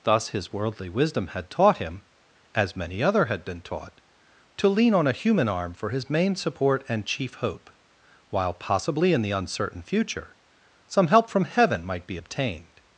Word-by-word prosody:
Thus 110 +1 +3
his 95 -6 -6
worldly 105 -2 -5
wisdom 150 - 0
had 90 -2 -9
taught 195 +2 +5
him, 90 +5 -9 0.5
as - - +1
many 95 - -5
other 200 0 +4
had 100 - -4
been 90 -3 -9
taught, - - -11 0.6
to - - +4
lean 220 +3 +5
on 170 -6 +4
a - - +5
human 215 - +2
arm 90 -3 -3
for 105 +4 -6
his 135 +2 -4
main 175 +6 +2
support 135 -7 0
and 110 -3 -3
chief 130 +4 -3
hope, - - -6 0.6
while 95 -3 -1
possibly 145 - +1
in 155 - +3
the 105 -2 -2
uncertain 90 -2 -4
future 215 - -3 0.5
some 195 -3 +3
help 225 +3 +6
from 195 -4 +2
heaven 225 - +3
might 90 -1 -7
be 95 - -7
obtained. 85 - -6
115 Hz, 180 wpm, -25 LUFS, -, 0.6 s, help